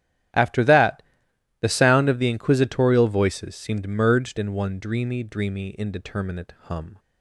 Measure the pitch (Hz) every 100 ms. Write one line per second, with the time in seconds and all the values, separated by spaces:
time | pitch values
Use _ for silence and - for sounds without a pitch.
0 | _ _ _ 113 120 - 117 151 117 -
1 | _ _ _ _ _ _ 113 - 131 131
2 | 143 123 123 113 - 131 131 - 127 123
3 | 117 101 98 - - - - 104 98 104
4 | 113 123 127 - 104 98 98 95 107 113
5 | 123 123 110 107 101 98 95 - 104 92
6 | - 107 95 87 87 - - 85 80 87
7 | _ _